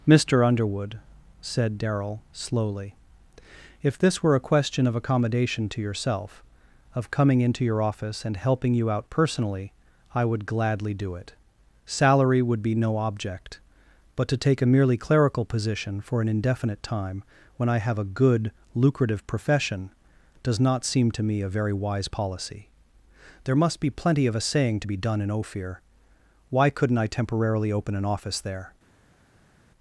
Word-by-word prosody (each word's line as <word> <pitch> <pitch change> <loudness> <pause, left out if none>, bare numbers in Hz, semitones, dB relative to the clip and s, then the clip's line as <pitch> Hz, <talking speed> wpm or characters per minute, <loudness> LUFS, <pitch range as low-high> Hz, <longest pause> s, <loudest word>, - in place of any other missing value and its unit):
"Mister 150 -4 +7
Underwood," 110 -3 +1 0.4
said 110 -4 -2
Darrell, 105 0 -4
slowly, 100 -5 -4 0.9
"if 140 -4 0
this 185 -1 +3
were 155 -4 +6
a 130 - -2
question 145 -3 +3
of 120 - -1
accommodation 120 -2 0
to 110 - -6
yourself, 100 -2 -5 0.5
of 120 -5 -6
coming 140 -3 +5
into 120 +1 +1
your 110 -3 +1
office 105 0 -5
and 110 -1 -3
helping 130 +4 +1
you 115 -2 +1
out 105 0 -4
personally, 105 -11 -1 0.4
I 120 -1 +2
would 115 -3 -2
gladly 110 -2 -2
do 95 -2 -6
it; 90 +1 -15 0.5
salary 135 -2 +5
would 120 -3 0
be 110 -1 0
no 110 -1 +1
object; 105 -3 -6 0.6
but 130 - -2
to 135 - +1
take 135 +1 +2
a 130 - +3
merely 130 -1 +6
clerical 145 -6 +3
position 105 -2 -4
for 115 +3 -3
an 110 - 0
indefinite 110 -1 -1
time 100 -3 -6 0.3
when 120 -1 0
I 120 0 +2
have 115 0 -2
a 100 -2 -4
good, 115 -2 +3 0.2
lucrative 120 -4 +2
profession 110 -6 -1 0.5
does 120 -2 0
not 130 -1 +2
seem 120 -4 +3
to 110 +1 -5
me 105 -1 -1
a 100 - -4
very 105 +1 -2
wise 100 -1 -3
policy. 100 +2 -7 0.8
There 130 0 +1
must 160 +1 +3
be 150 - 0
plenty 145 +1 +1
of 115 - -2
assaying 115 -1 +1
to 105 - -8
be 100 -1 -4
done 105 +1 -2
in 100 +1 -3
Ophir; 100 -4 -6 0.7
why 135 +2 +5
couldn't 140 -4 +1
I 110 -1 +1
temporarily 110 -1 -1
open 105 0 -3
an 100 - -3
office 100 -2 -3
there?" 95 -2 -9
110 Hz, 160 wpm, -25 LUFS, 105-125 Hz, 0.9 s, Mister